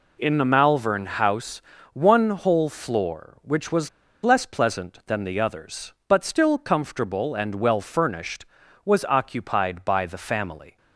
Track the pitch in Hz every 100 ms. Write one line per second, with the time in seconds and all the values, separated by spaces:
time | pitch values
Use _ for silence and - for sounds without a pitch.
0 | _ - 151 151 127 135 147 147 113 101
1 | 95 - 104 107 - - - - - 127
2 | 175 233 220 190 190 165 156 - - 113
3 | 90 80 - - - 156 - 165 151 _
4 | _ _ 226 254 - - 117 104 90 -
5 | - 107 95 95 110 80 - - - _
6 | _ 190 - - 311 294 - 156 143 -
7 | 104 95 135 110 104 101 117 110 - -
8 | 160 85 85 - - _ _ _ - 202
9 | - 135 - 123 - 107 92 87 98 95
10 | 90 90 - 110 95 76 76 _ _